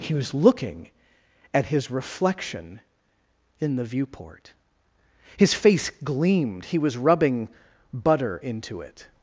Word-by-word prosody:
He 160 - -3
was 140 -4 -3
looking 145 - +2 0.6
at 140 0 +2
his 140 -4 -2
reflection 130 - -4 0.8
in 150 -3 -2
the 125 - -3
viewport. 130 +3 -8 0.8
His 200 -3 +6
face 205 -6 +4
gleamed. 145 - 0
He 170 - -1
was 150 -5 -1
rubbing 135 -5 +3 0.4
butter 130 +1 0
into 120 -5 -9
it. - - -18
140 Hz, 115 wpm, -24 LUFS, 125-160 Hz, 0.8 s, His